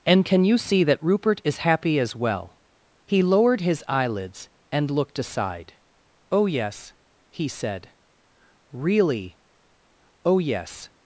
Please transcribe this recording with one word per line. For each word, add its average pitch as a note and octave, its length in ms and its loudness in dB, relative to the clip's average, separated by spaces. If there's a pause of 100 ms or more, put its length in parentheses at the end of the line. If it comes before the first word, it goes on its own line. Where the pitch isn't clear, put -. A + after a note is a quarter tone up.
"And F#3 200 6
can F#3 200 4
you A3 120 4
see G3 260 2
that C#3+ 200 2
Rupert G3+ 400 0
is D3 140 -2
happy D#3+ 420 0
as A#2+ 160 -2
well?" G#2 420 -4 (480)
He F#3+ 180 0
lowered G#3 380 2
his E3+ 260 -2
eyelids, A2+ 640 -4 (220)
and D3 180 0
looked C#3+ 300 -2
aside. F#2 540 -6 (580)
"Oh G#3 140 2
yes," A#2+ 480 -6 (360)
he D#3+ 180 -6
said. G#2 420 -8 (840)
"Really!" C3+ 640 0 (880)
"Oh F#3 160 2
yes." A#2 500 -6 (160)